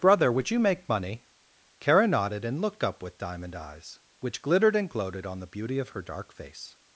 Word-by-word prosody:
Brother, 190 Hz, -8 st, +7 dB
would 130 Hz, -, 0 dB
you 235 Hz, +2 st, +1 dB
make 190 Hz, -5 st, +2 dB
money?" 105 Hz, +1 st, -3 dB, 0.5 s
Kara -, -, +6 dB
nodded 105 Hz, +1 st, 0 dB
and 120 Hz, +6 st, -3 dB
looked 210 Hz, +1 st, -3 dB
up -, -, -2 dB
with 90 Hz, -, -12 dB
diamond 90 Hz, 0 st, -8 dB
eyes, 80 Hz, -1 st, -13 dB, 0.2 s
which 125 Hz, -, -6 dB
glittered 190 Hz, +8 st, +5 dB
and 205 Hz, -3 st, +1 dB
gloated 95 Hz, -, -5 dB
on 95 Hz, 0 st, -8 dB
the 90 Hz, -, -11 dB
beauty 110 Hz, +8 st, -6 dB
of 135 Hz, -, -3 dB
her -, -, -8 dB
dark -, -, -11 dB
face. -, -, -14 dB
115 Hz, 205 wpm, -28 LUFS, -, 0.5 s, Brother